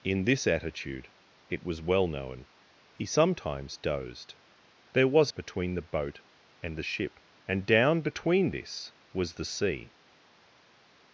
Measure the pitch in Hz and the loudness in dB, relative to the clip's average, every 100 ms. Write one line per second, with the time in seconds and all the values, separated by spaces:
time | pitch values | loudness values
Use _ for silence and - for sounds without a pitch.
0 | 95 95 95 135 - 80 82 - - 65 | 0 2 2 2 2 2 -2 -8 -10 -10
1 | - _ _ _ _ 85 87 80 80 92 | -12 _ _ _ _ -8 -6 -6 0 2
2 | 90 71 65 64 65 _ _ _ _ - | 2 -2 -8 -12 -16 _ _ _ _ -10
3 | 101 147 170 180 80 69 69 - 82 71 | -2 2 2 2 -4 -6 -8 -6 -4 -2
4 | 64 60 - - _ _ _ _ _ 131 | -6 -14 -18 -20 _ _ _ _ _ 2
5 | 131 151 147 - - 98 90 90 76 80 | 6 6 4 0 -8 -4 -2 -2 -2 -4
6 | 71 - - _ _ _ 85 78 76 - | -4 -8 -20 _ _ _ -8 -6 -6 -4
7 | 95 - _ _ - 98 98 110 131 165 | -6 -8 _ _ -2 -2 6 6 6 2
8 | 151 - 165 185 165 65 - - - _ | -2 -4 0 2 2 -2 -10 -14 -16 _
9 | _ 92 87 - 78 - 101 69 57 _ | _ -4 -4 -4 -8 -2 -2 -2 -10 _
10 | _ _ _ _ _ _ _ _ _ _ | _ _ _ _ _ _ _ _ _ _
11 | _ | _